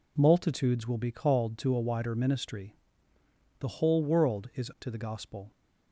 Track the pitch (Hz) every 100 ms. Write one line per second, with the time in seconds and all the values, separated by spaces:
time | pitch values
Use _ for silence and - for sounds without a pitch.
0 | _ - 143 175 - 135 127 123 113 120
1 | 120 - 151 131 113 110 131 123 117 117
2 | 113 117 127 135 - 104 98 _ _ _
3 | _ _ _ _ _ _ 127 - 160 165
4 | 147 165 147 104 104 - 120 - 131 113
5 | 110 110 - 101 104 _ _ _ _